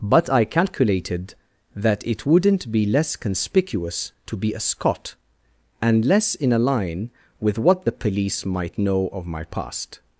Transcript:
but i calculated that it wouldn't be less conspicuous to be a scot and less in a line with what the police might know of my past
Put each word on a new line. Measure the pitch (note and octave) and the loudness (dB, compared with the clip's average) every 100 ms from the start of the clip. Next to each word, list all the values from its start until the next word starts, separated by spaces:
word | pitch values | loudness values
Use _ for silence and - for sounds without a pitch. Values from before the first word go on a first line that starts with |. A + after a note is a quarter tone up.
but | G#2 C#3 - | 4 4 4
i | B2+ | 2
calculated | A2 E3 F#3 - A2+ F#2+ - F2+ F#2 - _ _ _ | 2 2 0 2 2 2 -2 -6 -6 -16 _ _ _
that | G#2 A2 G#2 | -2 0 0
it | - A2 | -2 -4
wouldn't | C#3 E3+ F#3+ F#3+ A2+ | 4 4 4 0 0
be | A2 | 0
less | G#2 B2 D#3+ - | 2 2 0 -4
conspicuous | G#2 F#2 - G2 F2+ F#2+ E2+ - - _ - | -4 -4 0 0 0 -4 -4 -8 -12 _ -10
to | G2+ | -4
be | G#2+ | -2
a | A2+ | -2
scot | - - D3 - - - _ _ _ _ _ _ | -6 -2 -2 -2 -10 -20 _ _ _ _ _ _
and | A2+ A2+ | 2 2
less | A#2 G3+ - | 4 2 0
in | - C3+ | -2 0
a | A#2 | 2
line | B2 C3 F#2 E2 A#2 _ _ _ | 2 0 -2 -4 -8 _ _ _
with | G#2+ G#2 | -2 2
what | C3+ F#3 | 2 2
the | - | 0
police | - G#2+ G2 G2 - G2 | -2 -2 0 -2 -2 -4
might | F#2 E2+ - | -4 -4 -2
know | G2+ F#2+ F#2 | 0 0 -2
of | G2 F2 | -4 -6
my | D#2+ | -8
past | E2 - B1+ - - - _ | -6 -8 -8 -10 -12 -18 _